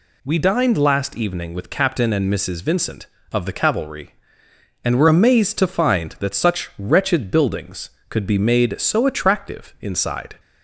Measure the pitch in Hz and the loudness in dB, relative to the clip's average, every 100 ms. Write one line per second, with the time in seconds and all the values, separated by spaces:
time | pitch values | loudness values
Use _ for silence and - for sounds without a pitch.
0 | _ _ 131 165 185 226 254 180 143 139 | _ _ -4 0 2 2 2 2 2 2
1 | 135 - 104 90 85 87 - - 135 - | -2 -4 -4 -4 -6 -8 -8 -2 -2 0
2 | 117 101 98 101 - 85 107 180 - 73 | 0 2 0 0 -2 -4 -2 -2 -2 -10
3 | - _ _ 104 90 - 160 110 76 76 | -18 _ _ -4 -4 -2 -2 -2 -6 -10
4 | 71 _ _ _ _ _ _ _ 120 123 | -14 _ _ _ _ _ _ _ 0 4
5 | 160 160 233 247 208 - 180 - 151 92 | 6 6 6 4 2 0 -2 0 0 0
6 | 82 - 98 - 170 170 - - 101 165 | -2 -4 -4 0 0 0 -10 -10 2 2
7 | 190 160 95 156 131 90 - - - _ | 2 -2 2 2 2 -2 -10 -16 -16 _
8 | _ 113 98 101 107 123 120 - - 220 | _ -4 0 2 4 2 2 0 -2 2
9 | 262 269 185 208 - - - - 104 90 | 0 2 0 0 -4 -12 -12 -12 -6 -4
10 | - 73 - - _ _ | -4 -6 -10 -20 _ _